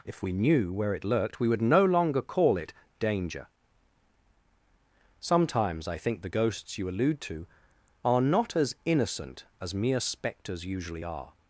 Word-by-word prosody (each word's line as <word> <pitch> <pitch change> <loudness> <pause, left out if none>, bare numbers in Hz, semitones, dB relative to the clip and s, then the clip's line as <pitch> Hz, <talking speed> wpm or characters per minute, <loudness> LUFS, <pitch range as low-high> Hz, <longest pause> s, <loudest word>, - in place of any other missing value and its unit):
If - - -13
we 95 - -2
knew 105 - +3
where 105 +1 -1
it 95 - -7
lurked, - - 0
we 120 - +2
would 115 -1 +2
no 165 +13 +7
longer 175 -7 +3
call - - +3
it - - -8 0.3
danger. 100 -7 -3 1.7
Sometimes 115 - +1
I 85 - -4
think 115 -7 -4
the - - -7
ghosts 110 -1 -2
you 95 -2 -4
allude 135 +11 0
to 80 +2 -9 0.6
are 125 +1 +4
not 175 - +2
as 140 -6 +1
innocent 125 - -1 0.2
as 95 +1 -7
mere 125 +5 +1
spectres 90 -5 -5
usually 85 -3 -7
are. 85 -1 -9
110 Hz, 155 wpm, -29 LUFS, 90-135 Hz, 1.7 s, no